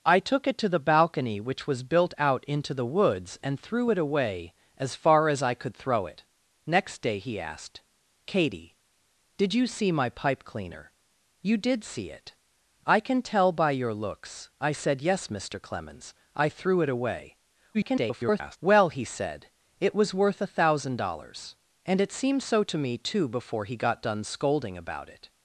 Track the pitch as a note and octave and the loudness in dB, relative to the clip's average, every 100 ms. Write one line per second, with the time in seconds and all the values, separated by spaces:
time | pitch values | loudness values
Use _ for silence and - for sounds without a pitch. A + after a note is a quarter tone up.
0 | - F#3 - C4+ C#4 - G#3 E3+ C3+ D#3 | 6 4 4 0 2 0 0 2 4 6
1 | E3 - B2 G#2 A2+ C3+ - B2+ B2+ E3 | 6 2 -2 -2 -4 -6 -4 -4 2 2
2 | F3+ - D3 B2+ - D3 - C3+ A#2+ E3+ | 2 2 2 2 0 -4 -2 -4 -2 4
3 | F#3 F#2+ F2+ - C3+ C#3 - A#3 A#3+ F#3 | 4 2 -6 -8 -6 -6 -4 0 2 2
4 | D3 D3 A#2+ F#2 E2+ _ _ _ C3 - | 2 0 0 -2 -10 _ _ _ -6 0
5 | E3 D#3 D#3 C#3 C3 B2 B2 - - A#2 | 6 6 6 2 0 -2 -8 -6 0 0
6 | F2 - _ _ _ _ - F3 - - | 0 -10 _ _ _ _ 0 0 0 -6
7 | B2+ G2+ B2 G2+ D#2+ D2+ - - _ _ | -4 -4 -4 -6 -8 -10 -16 -20 _ _
8 | _ _ - G3 D3+ F2+ E2 _ _ _ | _ _ -4 0 0 -2 -16 _ _ _
9 | _ _ _ - G3 A3 B3+ - G3+ D#3+ | _ _ _ -2 0 2 0 0 0 2
10 | B2 - D3 C3+ - A2+ F2+ D#2 D2 _ | 0 0 0 0 -6 -10 -10 -12 -20 _
11 | _ _ _ _ F#3 A3+ A#3+ C4 - - | _ _ _ _ 0 0 0 -2 -4 -10
12 | F2 C2+ - _ _ _ _ _ - G3 | -10 -12 -20 _ _ _ _ _ 2 2
13 | - C4 B3 G#3 F#3 E3+ D#3 C3+ B2 G#2+ | 2 -2 0 2 2 4 0 0 -2 -4
14 | G#2 D#2+ - - - _ C#3+ D3 D#3+ C#3 | -6 -8 -14 -16 -18 _ -4 -2 -2 0
15 | D#3 F#3+ - G2+ - G2 - F#2 D#2 C#2 | 0 -2 -4 -10 -8 -12 -8 -10 -10 -16
16 | - _ _ - D3+ - F#3 F#3 D3 A#2+ | -20 _ _ -2 -2 0 0 2 2 0
17 | A#2+ E2 C#2 _ _ _ _ G#3+ - C4 | -2 -4 -10 _ _ _ _ -4 0 0
18 | A#2 - F#3+ G#3+ C#2+ - E3 G#3 F3 C#3 | 0 -2 0 0 -2 -4 6 6 6 0
19 | A2 - F2+ D2+ - _ _ _ G3 G3 | -8 -6 -6 -6 -18 _ _ _ 0 2
20 | G#3 F#3 G3+ - G3+ - D#3+ D3+ C3+ A#2+ | 0 2 0 0 -6 2 2 2 -2 -4
21 | G2 D#2 A#1+ - - - _ _ - F#3 | -4 -6 -12 -16 -18 -20 _ _ -2 0
22 | G3 - C4+ C#4 - A3 G#3 D#3+ C3+ A#2+ | 0 0 0 0 2 0 0 -2 -2 -4
23 | - G#3+ C#3 A#2+ - A2 G#2 A#2+ A#2 A2 | -2 -2 0 -4 -4 -6 -4 -2 -2 0
24 | A#2+ G#2+ G#2 - C#3+ D3 A2+ F2+ E2+ D2+ | -4 -4 -6 -2 0 0 -2 -10 -10 -12
25 | C2 - - _ | -12 -20 -20 _